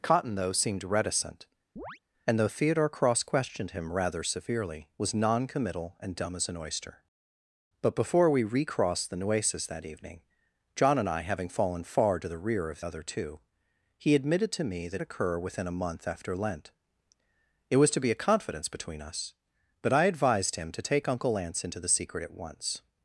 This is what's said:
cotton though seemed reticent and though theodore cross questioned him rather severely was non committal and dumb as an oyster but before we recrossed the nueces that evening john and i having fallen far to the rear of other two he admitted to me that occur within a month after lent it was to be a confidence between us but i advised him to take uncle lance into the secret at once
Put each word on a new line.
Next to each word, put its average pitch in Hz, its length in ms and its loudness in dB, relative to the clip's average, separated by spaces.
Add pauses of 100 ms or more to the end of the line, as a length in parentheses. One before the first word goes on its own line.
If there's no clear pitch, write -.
cotton 127 340 2
though 95 180 0
seemed 95 300 0
reticent 98 640 -2 (800)
and 113 120 2
though 107 100 4
theodore 151 420 2
cross 120 340 2
questioned - 480 -2
him 82 200 -6
rather 90 300 0
severely 87 760 -4
was 101 180 -2
non 113 340 2
committal 87 520 -4
and 92 160 -6
dumb 87 200 -6
as 87 120 -4
an 87 80 -8
oyster - 480 -10 (800)
but 117 140 2
before 170 340 6
we 131 140 4
recrossed 107 680 0
the 95 60 -6
nueces 101 500 0
that 80 180 -8
evening 80 380 -14 (540)
john 139 240 6
and 98 100 0
i 82 120 -2
having 90 280 -4
fallen 90 320 0
far 98 380 4
to 92 80 -6
the 82 100 -6
rear 92 320 -2
of 76 120 -10
other 82 220 -8
two 76 340 -6 (580)
he 147 200 4
admitted 165 380 2
to 175 100 -4
me 87 240 -4
that 92 140 -6
occur 90 380 -2
within 90 280 -4
a 87 120 -4
month 85 280 -4
after 90 300 -6
lent 92 360 -6 (1000)
it 127 60 6
was 147 160 8
to 143 80 0
be 123 100 2
a - 140 -2
confidence 82 440 2
between 78 320 -10
us - 320 -10 (480)
but 123 140 2
i 156 100 6
advised 135 520 2
him 82 160 -6
to - 100 -8
take 143 260 0
uncle 127 240 0
lance 87 320 -2
into 87 160 -6
the 87 80 -4
secret 85 340 0
at 82 120 -10
once - 480 -10 (220)